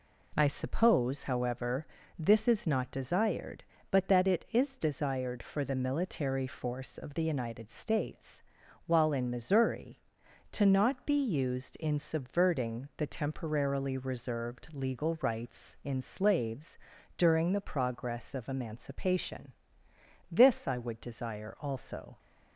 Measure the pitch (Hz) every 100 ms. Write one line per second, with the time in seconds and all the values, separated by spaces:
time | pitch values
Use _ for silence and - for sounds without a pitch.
0 | _ _ _ - 147 - 139 - 233 160
1 | 120 143 - 127 123 123 123 131 - -
2 | - - 160 214 - 226 - 135 127 139
3 | 127 180 220 127 80 - - - - 196
4 | - 185 185 185 - 233 277 - 156 143
5 | 143 131 127 123 - 151 139 131 127 143
6 | 180 - 139 135 131 - 123 127 135 -
7 | 147 143 160 143 120 117 110 - - 214
8 | 123 - - - - _ - - - 165
9 | 156 139 123 120 - 202 202 110 - 123
10 | _ _ _ - - - 202 190 202 277
11 | - 285 269 147 127 127 - - 156 147
12 | - 151 127 - 185 143 117 113 139 -
13 | 151 - 151 - 156 151 139 139 135 131
14 | 131 127 - 117 117 123 - 147 131 127
15 | 160 160 127 113 120 - - - 143 131
16 | - - 196 170 113 117 151 - - -
17 | - - 170 160 170 196 - 143 127 123
18 | 127 117 - 135 120 131 117 123 - -
19 | 190 180 - - 143 - _ _ _ _
20 | - - - 170 262 - - 123 117 110
21 | 123 - 117 107 107 - 143 135 - -
22 | - - _ _ _